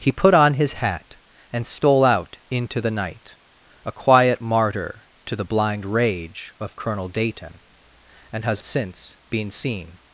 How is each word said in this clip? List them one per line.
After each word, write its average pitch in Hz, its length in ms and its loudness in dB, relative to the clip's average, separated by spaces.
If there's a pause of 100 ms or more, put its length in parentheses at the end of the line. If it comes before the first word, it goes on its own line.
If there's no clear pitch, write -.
He 135 100 2
put 190 220 4
on 147 220 6
his 139 180 0
hat 92 420 -6 (380)
and 117 100 -4
stole 139 400 4
out 107 360 0 (100)
into 120 320 -4
the 113 80 -2
night, 101 460 -6 (500)
a 107 60 -6
quiet 127 500 4
martyr 110 640 -2 (240)
to - 80 -4
the 101 100 -4
blind 107 400 -2
rage 98 760 -2
of 104 160 -10
Colonel 101 320 -4
Dayton, 107 520 -4 (760)
and 110 100 -6
has 110 200 -2
since - 540 -6 (140)
been 107 200 -4
seen. 90 480 -6 (160)